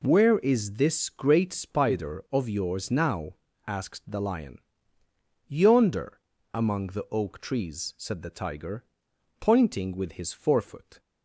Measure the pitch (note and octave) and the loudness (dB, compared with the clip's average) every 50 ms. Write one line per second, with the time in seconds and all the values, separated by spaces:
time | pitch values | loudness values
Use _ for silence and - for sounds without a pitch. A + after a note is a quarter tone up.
0 | - B2 D#3 G3 A3 A#3 A3+ - - C#3 C3+ A2+ G2+ G2+ G2+ G#2+ C3+ E3 - - | 4 4 4 6 6 4 4 2 2 0 0 0 -2 -6 0 0 0 2 2 -2
1 | - - _ - - C#3 D3 F3 F#3+ F#3 - - - _ - D3 C#3 A#2+ G2 F2 | -8 -8 _ -2 4 4 4 4 4 0 -6 -12 -12 _ 0 0 2 2 0 -2
2 | E2 D2 D2+ F#2 - _ - C#3 C3 A#2 G2+ G2+ F#2+ F2 F2+ F#2+ F#2+ - A#2+ C#3+ | -4 -8 -8 -10 -10 _ -2 -2 -2 -2 -4 -2 -2 -2 -4 -4 -4 -2 0 0
3 | E3 D3+ G#2+ E2+ D#2 - - _ _ _ _ _ _ - G2+ F#2+ F#2+ - - - | 0 0 -2 -4 -6 -10 -14 _ _ _ _ _ _ -8 -6 -6 -8 -10 -14 -18
4 | _ - G#2 G2+ G2+ G2+ F#2 E2 D2 C2+ A#1+ - _ _ _ _ _ _ _ _ | _ -8 -6 -4 -4 -4 -6 -8 -10 -14 -16 -20 _ _ _ _ _ _ _ _
5 | _ _ _ _ _ _ _ _ _ _ C#3 D3+ F#3 G#3+ A#3 B3 A#3 F#3+ A#2+ F2+ | _ _ _ _ _ _ _ _ _ _ 0 4 6 8 8 8 6 4 2 -2
6 | B1 - _ _ _ _ _ _ _ _ - A2+ A#2 G#2+ G2+ G2+ G2 F#2 F#2 G#2 | -6 -8 _ _ _ _ _ _ _ _ -4 0 0 0 0 0 -2 -4 -6 -8
7 | - _ - A2 G#2 F#2+ - - - - C3 B2 G2 E2 D2 D2+ - - _ _ | -8 _ -2 -2 -2 -2 -6 -14 -8 -4 -4 -4 -4 -4 -8 -10 -10 -12 _ _
8 | - - G#2+ E2+ E2 E2 _ - G2 E2+ D2 D2+ F2 E2 G2+ - _ _ _ _ | -10 -8 -8 -8 -8 -12 _ -8 -8 -8 -6 -8 -8 -8 -8 -8 _ _ _ _
9 | _ _ _ _ _ _ _ _ - G#3+ A3+ B3+ B3+ G#3 - G2+ F#2 F#2+ F2+ F#2 | _ _ _ _ _ _ _ _ 2 4 4 6 4 2 0 -4 -4 -4 -4 -4
10 | F#2+ E2+ - - F2 - - _ _ D3+ C#3+ A#2 - - - - _ _ - - | -6 -6 -6 -10 -12 -12 -12 _ _ 2 2 2 0 -4 -18 -20 _ _ -20 -20
11 | _ _ _ _ | _ _ _ _